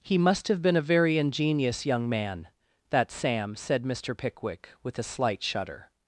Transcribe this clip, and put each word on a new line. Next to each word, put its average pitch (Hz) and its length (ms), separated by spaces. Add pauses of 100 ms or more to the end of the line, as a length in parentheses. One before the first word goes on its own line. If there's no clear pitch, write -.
'He 190 140
must 180 300
have 185 160
been 175 140
a 160 40
very 165 380
ingenious 147 680
young 120 240
man, 101 380 (420)
that, 123 220
Sam,' 110 440
said 127 300
Mister 127 300
Pickwick, 110 560 (120)
with 127 160
a 120 60
slight 113 400
shudder. 87 480 (160)